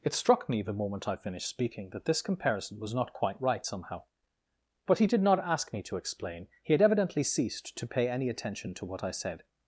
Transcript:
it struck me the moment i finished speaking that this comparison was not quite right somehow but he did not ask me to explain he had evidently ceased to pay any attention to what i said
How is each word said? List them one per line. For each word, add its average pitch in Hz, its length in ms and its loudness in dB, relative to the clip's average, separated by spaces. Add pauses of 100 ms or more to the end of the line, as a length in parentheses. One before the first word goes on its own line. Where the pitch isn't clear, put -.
it - 100 0
struck - 360 4
me 110 140 2
the 104 100 -2
moment 101 340 -2
i 101 80 0
finished 92 320 -6
speaking 110 440 -4
that 104 140 -10
this - 180 0
comparison 113 560 -2
was 107 140 -6
not 123 200 -2
quite 98 260 0
right 127 280 0
somehow 90 400 -8 (840)
but 185 120 4
he 220 80 6
did 208 140 4
not 190 200 4
ask 170 320 -2
me 101 100 -4
to - 140 -6
explain 87 500 -8 (160)
he 156 100 2
had 151 80 6
evidently 196 440 4
ceased - 520 -2
to 120 100 -6
pay 123 220 0
any 127 200 0
attention 98 460 -6
to - 100 -8
what 92 180 -6
i 95 80 -2
said 87 320 -6 (240)